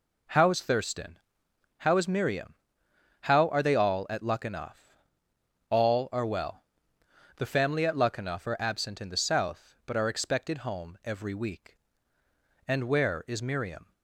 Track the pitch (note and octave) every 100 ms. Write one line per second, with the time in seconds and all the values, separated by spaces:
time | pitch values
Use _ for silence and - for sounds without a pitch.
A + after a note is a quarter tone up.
0 | _ _ _ D3+ F3 F3+ - A#2+ - -
1 | - F2 _ _ _ _ _ _ D#3 F#3
2 | F3+ F#3 F3 F#2 - _ _ _ _ _
3 | _ _ - C#3+ E3 C#3+ C#3+ C3 G#2 F#2+
4 | G2 G#2+ A2+ A2+ A#2 F2+ D2 - _ _
5 | _ _ _ _ _ _ _ A2+ A#2 A#2+
6 | C3 B2 A#2 G2+ D2+ - _ _ _ _
7 | _ _ - - C3+ C#3+ C#3 D#3 D#3+ D3+
8 | A#2+ - F#2+ F2 - A#2 A2+ G#2 - G2+
9 | G2 F2+ - D#3 F#2 - _ _ - A2+
10 | A2 - - C3 - D#3 B2 F#2+ E2+ F2+
11 | A#2 G2+ G#2 G2 A2+ F2 - _ _ _
12 | _ _ _ _ _ _ - C3 B2 C#3+
13 | B2+ E2 - A#2 B2 C#3 G#2 D#2 - _